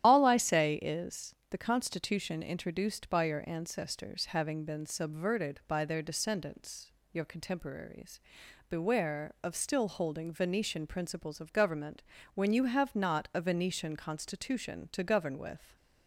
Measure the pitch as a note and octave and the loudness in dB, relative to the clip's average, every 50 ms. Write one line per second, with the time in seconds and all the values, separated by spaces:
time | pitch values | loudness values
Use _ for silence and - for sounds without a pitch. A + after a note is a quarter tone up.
0 | - A3+ C4 C#4+ C#4+ B3+ A#3+ A#3+ - - - D#3+ D#3 D3+ D3+ - - - D3+ E3+ | 10 10 10 10 10 8 8 6 4 6 6 6 6 6 2 0 0 -2 -2 -2
1 | F3 - - - - - - _ _ _ - - - - A#3 B3+ - - - - | -4 -6 -8 -10 -14 -14 -16 _ _ _ -6 -4 0 2 2 2 2 -2 -6 -6
2 | - - G#3 G3 - - E3+ D#3+ - - F3 F3 - F3+ E3 F3+ G3 G#3+ - - | -2 0 -2 -2 0 -4 -6 -6 -4 -4 -6 -4 -4 -4 -2 0 -2 -2 -2 -6
3 | - - F#3+ E3+ E3 D#3+ D3+ D3 - - E3+ D#3+ E3+ - - - F3 - - - | -6 0 2 2 2 2 0 -2 -4 -6 -6 -6 -6 -6 -6 -8 -6 -6 -8 -8
4 | - - - - - - - D#3+ D#3 D#3 D#3 D#3 D#3 D#3 D3+ D3+ D#3 - - - | -8 -10 -6 -6 -6 -2 0 -2 0 0 -2 -4 -4 -6 -6 -6 -6 -8 -4 -4
5 | E3+ D#3 D#3 D#3 E3 G#3 A#3 A3 E3 C#3+ C#3 - _ - D#3+ D3+ D#3 D3+ D#3+ D#3+ | -4 -4 -4 -4 -2 -2 0 0 -2 -4 -6 -10 _ -2 -2 -2 0 0 -2 -4
6 | D#3 E3+ D#3 - - A3 G#3+ F3+ - D3 - - - - - - - - _ _ | -4 -4 -4 -2 -2 -2 -2 -2 -4 -8 -12 -12 -14 -14 -14 -14 -16 -18 _ _
7 | _ _ - E3+ D3+ - - E3 - - F#3 E3 - D3 C3+ - - - - - | _ _ -6 -6 -6 -4 -8 -12 -6 -6 -6 -6 -6 -8 -10 -10 -12 -12 -14 -16
8 | - - - - _ - - - - - - - _ _ F3 E3 E3 G3+ B3 A#3 | -16 -16 -18 -20 _ -20 -20 -20 -20 -20 -20 -20 _ _ -4 0 2 4 4 4
9 | F3 D#3 D3 D3 D3+ - - _ - F3 E3 - - - D4 C4+ A3+ F3+ - - | 2 2 -2 -4 -6 -8 -10 _ -6 -4 -2 -2 -2 2 2 2 2 2 0 -2
10 | F3 D#3+ D3 D#3+ D#3+ E3+ D#3 - F#3 F3+ F3+ G#3 G#3 - - D#3 D#3 - - F#3 | -2 -2 0 -4 -6 -6 -2 0 0 2 2 0 0 -2 -4 -4 -6 -4 -4 -4
11 | F3 E3 - E3+ - D#3 D3 - D#3+ D#3+ - G#3+ G#3 D#3+ D#3+ D3+ D3 D3+ - - | -4 -4 -6 -8 -8 -10 -8 -8 -14 -2 4 4 4 4 2 -4 -6 -8 -12 -14
12 | - - - - - - _ G3 G3 G#3 G#3+ A#3+ C4 B3 A#3 C#4 C#4 C4 - G#3 | -20 -20 -20 -20 -20 -10 _ 0 2 4 4 4 4 4 4 2 2 2 2 0
13 | F#3+ F3+ D#3 D3+ - - - G3 E3 F#3 F3 E3+ F3 F#3 E3 - - D#3+ D#3 D3 | 2 2 2 0 0 -2 -4 0 0 2 2 2 0 0 -2 -2 -4 -4 -6 -6
14 | - D#3+ D#3 D#3 - - G3+ - - - C4 A#3+ - - - - - E3+ - - | -6 -6 -6 -6 -6 -8 -8 -8 -4 -4 -4 -4 -4 -8 -8 -10 -10 -8 -6 -6
15 | F3+ F3 G#3+ G3+ D#3+ C#3+ C3+ - - - - - - - - _ _ _ _ _ | 0 2 2 2 2 -2 -6 -6 -8 -10 -10 -10 -16 -20 -20 _ _ _ _ _
16 | _ | _